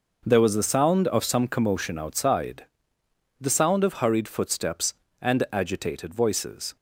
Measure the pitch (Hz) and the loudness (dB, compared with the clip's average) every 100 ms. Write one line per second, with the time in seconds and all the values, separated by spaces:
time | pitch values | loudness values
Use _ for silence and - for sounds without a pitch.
0 | _ _ 113 117 113 104 - 135 151 190 | _ _ 4 6 6 2 0 2 4 4
1 | 185 113 - 123 123 - 110 95 - 80 | 2 0 0 -2 0 0 0 -2 -4 -8
2 | 78 - 135 101 64 64 - _ _ _ | -8 -2 0 0 -2 -10 -20 _ _ _
3 | _ _ _ _ 131 - 160 196 190 - | _ _ _ _ -4 0 2 2 0 0
4 | 117 113 110 - 95 - 85 85 - - | 2 2 0 -4 -4 -2 -4 -4 -6 -8
5 | _ _ 120 127 - 101 90 95 85 71 | _ _ 0 0 0 -2 -2 -4 -6 -6
6 | 85 98 117 98 64 52 - - | -10 -2 0 0 -8 -12 -14 -12